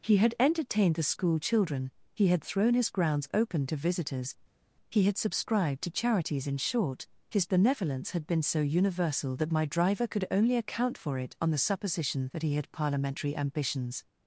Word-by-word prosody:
He 215 Hz, -2 st, +5 dB
had 225 Hz, +4 st, +4 dB
entertained 250 Hz, -, +3 dB
the 165 Hz, -, -1 dB
school 165 Hz, +2 st, +1 dB
children, 155 Hz, -, 0 dB, 0.2 s
he 200 Hz, -, +4 dB
had 175 Hz, -4 st, +2 dB
thrown 215 Hz, +5 st, +2 dB
his 245 Hz, -2 st, +3 dB
grounds 150 Hz, -6 st, 0 dB
open 180 Hz, -11 st, +1 dB
to 155 Hz, -, -2 dB
visitors, 145 Hz, -5 st, -3 dB, 0.5 s
he 205 Hz, -3 st, +3 dB
had 200 Hz, 0 st, +2 dB
subscribed 195 Hz, -9 st, 0 dB
to 175 Hz, -, -3 dB
charities 170 Hz, -, 0 dB
in 140 Hz, 0 st, -2 dB
short, 150 Hz, -, -1 dB, 0.2 s
his 200 Hz, -4 st, +1 dB
benevolence 185 Hz, -, +1 dB
had 170 Hz, -4 st, -3 dB
been 165 Hz, -1 st, +1 dB
so 155 Hz, +1 st, +1 dB
universal 160 Hz, -4 st, 0 dB
that 155 Hz, +4 st, -2 dB
my 155 Hz, -1 st, +2 dB
driver 185 Hz, +10 st, +1 dB
could 205 Hz, -4 st, -3 dB
only 230 Hz, +5 st, +3 dB
account 240 Hz, +2 st, -1 dB
for 135 Hz, -4 st, -4 dB
it 125 Hz, -, -7 dB
on 165 Hz, -, +2 dB
the 155 Hz, -, 0 dB
supposition 160 Hz, -6 st, -1 dB
that 165 Hz, -, -5 dB
he 150 Hz, -2 st, 0 dB
had 150 Hz, -1 st, -4 dB
parliamentary 145 Hz, -1 st, -2 dB
ambitions. 140 Hz, -3 st, -3 dB
165 Hz, 180 wpm, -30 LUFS, 145-205 Hz, 0.5 s, He